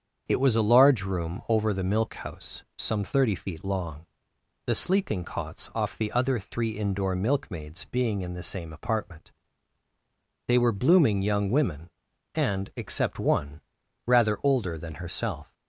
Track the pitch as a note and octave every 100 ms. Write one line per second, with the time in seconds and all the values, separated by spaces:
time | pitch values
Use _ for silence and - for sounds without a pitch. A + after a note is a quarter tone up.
0 | _ _ - B2 C3 A2+ G#2 A#2+ C#3 A#2
1 | F#2+ F2+ E2 F2+ - A2 G#2+ F#2+ F#2 G#2+
2 | A2+ - - D#2+ - - _ - - G#2+
3 | G2 C3+ B2+ F#2+ - D#2+ G2 F#2+ F2 D2
4 | E2 _ _ _ _ _ - A#2 - G3
5 | F#3+ F#2 F2 - D#2 - - A2+ G#2+ -
6 | G#2+ A#2+ B2+ B2 - - A2+ A2 G2+ F#2+
7 | F#2+ F#2 G#2+ C#3 - E2 D2+ - - B2
8 | B2 G2+ F2+ F2+ F2 F#2+ E2 D#2+ - A2
9 | - - - _ _ _ _ _ _ _
10 | _ _ _ _ - B2 A#2+ G2+ B2+ F3+
11 | C3 G2+ G2 G#2 G2+ B2 A#2 D2+ E2 _
12 | _ _ _ - B2+ G2 G2 - G#2+ -
13 | A#2 - A2+ A#2+ D2 D2 _ _ _ _
14 | - B2 A2 G#2 C#3+ C3+ F#2+ E2 D#2+ D#2+
15 | F2 - A2+ D2+ D2+ _